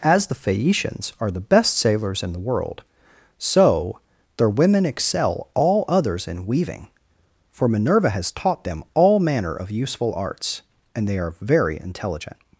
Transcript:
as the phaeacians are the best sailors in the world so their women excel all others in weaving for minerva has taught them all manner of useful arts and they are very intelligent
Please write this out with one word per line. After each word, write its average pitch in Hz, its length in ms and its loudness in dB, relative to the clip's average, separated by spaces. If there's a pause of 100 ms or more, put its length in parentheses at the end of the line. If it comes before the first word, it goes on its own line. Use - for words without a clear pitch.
as 180 240 4
the 131 100 -4
phaeacians - 840 -2
are 107 120 -2
the 90 100 -6
best 214 360 2
sailors 107 460 0
in 92 80 -6
the 87 80 -8
world 92 460 -6 (540)
so 95 600 2 (380)
their 113 140 4
women 185 340 4
excel - 680 -2
all 185 340 2
others 139 400 0
in 90 180 -8
weaving 113 420 -4 (640)
for - 160 0
minerva 123 440 2
has 92 200 -4
taught - 340 -4
them 82 280 -8
all 196 280 4
manner 131 360 -2
of 95 140 -8
useful 117 440 -4
arts - 460 -6 (340)
and 107 140 -2
they 98 100 -2
are 82 220 -4
very 107 400 0
intelligent 87 560 -8 (240)